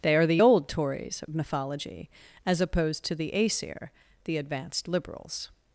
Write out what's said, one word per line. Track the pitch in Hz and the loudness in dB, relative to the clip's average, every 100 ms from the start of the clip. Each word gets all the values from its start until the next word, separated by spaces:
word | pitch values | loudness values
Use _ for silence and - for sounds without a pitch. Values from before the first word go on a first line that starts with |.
They | 160 | 4
are | 156 | 4
the | 165 165 | 4 8
old | 233 214 143 | 8 8 4
Tories | - 143 135 - - | -4 -2 -4 -8 -12
of | - | -6
mythology, | 156 151 143 135 143 - - - - - - | -6 -4 -4 -4 -8 -10 -12 -16 -20 -20 -6
as | - 175 | -2 0
opposed | 180 180 156 156 | 2 2 2 -2
to | - | -4
the | 160 156 | -4 -2
Aesir, | 196 220 - - - - _ _ _ - | 2 2 0 -6 -10 -16 _ _ _ -4
the | 160 | -4
advanced | 143 139 165 - - | -4 -8 -6 -8 -2
liberals. | 175 - - - - - _ _ | -4 -4 -14 -12 -12 -12 _ _